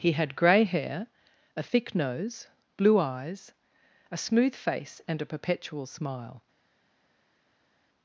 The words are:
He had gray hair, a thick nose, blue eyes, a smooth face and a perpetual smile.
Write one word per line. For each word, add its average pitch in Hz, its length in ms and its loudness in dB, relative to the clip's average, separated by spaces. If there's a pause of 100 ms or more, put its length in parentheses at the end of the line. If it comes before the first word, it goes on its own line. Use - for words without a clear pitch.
He 175 120 4
had 143 220 -2
gray 190 280 6
hair, 170 460 -2 (500)
a 156 40 -6
thick 240 320 0
nose, 156 540 -4 (300)
blue 208 200 6
eyes, 143 540 -4 (580)
a 175 60 -10
smooth 240 400 2
face - 540 -6
and 156 100 -2
a 147 60 -4
perpetual 151 600 -4
smile. 127 560 -10 (1600)